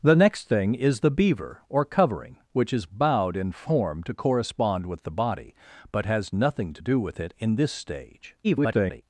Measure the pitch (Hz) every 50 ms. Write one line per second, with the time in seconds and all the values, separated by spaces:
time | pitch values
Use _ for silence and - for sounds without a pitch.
0 | - 147 160 165 190 208 - - - _ 120 104 95 101 120 - 127 143 135 110
1 | - 151 139 - 196 196 147 - 69 62 - - _ _ - 139 147 - - -
2 | 185 135 107 - 117 117 127 _ _ _ _ 127 123 - - 120 87 - 95 107
3 | 143 156 139 110 95 92 87 98 95 95 87 - - - 160 139 104 82 76 80
4 | 87 - 113 - - 139 127 123 110 - - - 117 107 95 90 90 90 90 82
5 | _ 85 78 95 117 120 101 - - - _ _ - - - - - - - 104
6 | 92 98 110 110 98 - - 98 120 147 - - 101 82 73 - - 123 135 131
7 | 104 90 - - - 87 - _ 113 113 110 107 151 147 - - - - 85 69
8 | 62 - - _ - - _ _ - 220 170 - 147 113 - 110 98 92 - -
9 | _